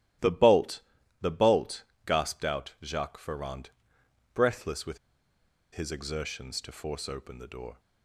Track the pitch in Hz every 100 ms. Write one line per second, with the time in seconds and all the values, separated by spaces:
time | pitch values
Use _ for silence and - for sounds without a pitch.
0 | _ _ - 85 120 92 - - _ _
1 | _ _ 90 82 110 95 62 - _ _
2 | - 80 73 - 78 71 - - 73 80
3 | 69 - - 73 69 67 65 _ _ _
4 | _ _ _ - 123 - - 73 - -
5 | _ _ _ _ _ _ _ - 78 73
6 | 71 78 76 - 65 - - - 78 71
7 | - 67 - 64 64 64 62 - _ _